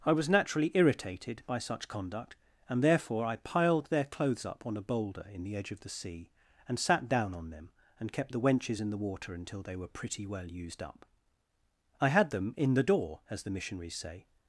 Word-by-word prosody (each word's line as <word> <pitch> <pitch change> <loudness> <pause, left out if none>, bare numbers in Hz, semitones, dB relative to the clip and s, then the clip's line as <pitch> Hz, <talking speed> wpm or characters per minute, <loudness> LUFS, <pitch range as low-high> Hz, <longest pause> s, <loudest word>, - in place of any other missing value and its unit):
I 155 - +6
was 160 0 +1
naturally 170 -5 +5
irritated 125 - +3
by - - -2
such - - -6
conduct, 95 -3 -8 0.3
and 125 0 0
therefore 150 -8 +4
I 115 0 -1
piled 170 +4 +3
their 150 -3 +2
clothes 135 -4 -1
up - - -8
on 115 -3 -3
a 105 - -5
boulder 105 -2 -4
in 90 -3 -9
the 100 +3 -6
edge 100 -1 -6
of - - -10
the - - -13
sea 85 -1 -9 0.4
and 120 -1 -2
sat 170 -9 +4
down 115 -7 +1
on 80 -1 -10
them 80 +3 -16 0.3
and 110 -2 -6
kept 140 - -4
the 120 -2 -2
wenches 130 -5 +3
in 105 -1 -2
the 105 - -4
water 100 -2 -6
until 90 +3 -9
they 95 -1 -9
were 90 -1 -8
pretty 105 - -7
well 95 -3 -8
used 85 -1 -10
up. - - -12 0.9
I 140 - +6
had 205 +9 +6
them 105 +3 -3
in 135 -5 +3
the 135 - +6
door, 195 0 +2
as 105 -3 -7
the 105 - -7
missionaries 90 -3 -6
say. - - -9
110 Hz, 215 wpm, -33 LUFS, 95-140 Hz, 0.9 s, I